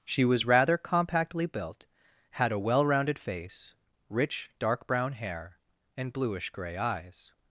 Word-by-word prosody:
She 130 - +3
was 125 -2 +4
rather 130 +7 +7
compactly 170 -1 0
built, 170 - -8 0.5
had 125 -2 +1
a 105 - -1
well 120 +8 +3
rounded 140 0 +2
face, 90 -1 -9 0.4
rich - - -1
dark - - -1
brown 125 +1 0
hair, 90 -7 -8 0.4
and 130 -1 -5
bluish 115 -9 -3
gray 90 -2 -8
eyes. 95 -6 -5
125 Hz, 145 wpm, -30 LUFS, 100-140 Hz, 0.5 s, rather